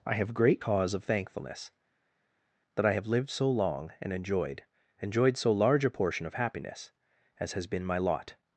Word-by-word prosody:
I -, -, -1 dB
have 105 Hz, +1 st, -1 dB
great 115 Hz, 0 st, +4 dB
cause 100 Hz, -3 st, +1 dB
of 95 Hz, -, -3 dB
thankfulness, 105 Hz, -5 st, -4 dB, 1.0 s
that 100 Hz, -, +2 dB
I 105 Hz, -, +5 dB
have 105 Hz, +1 st, -3 dB
lived 125 Hz, +5 st, 0 dB
so 135 Hz, 0 st, +1 dB
long 90 Hz, -, -1 dB
and 95 Hz, -, -5 dB
enjoyed 90 Hz, -6 st, -3 dB, 0.4 s
enjoyed 120 Hz, +6 st, +3 dB
so 115 Hz, -, +3 dB
large 130 Hz, +7 st, +4 dB
a 130 Hz, -, +3 dB
portion -, -, -2 dB
of -, -, -9 dB
happiness -, -, -5 dB, 0.5 s
as -, -, -4 dB
has 90 Hz, -3 st, -5 dB
been 90 Hz, 0 st, -4 dB
my 90 Hz, 0 st, -1 dB
lot. 90 Hz, -, -2 dB
100 Hz, 180 wpm, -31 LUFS, 95-115 Hz, 1.0 s, I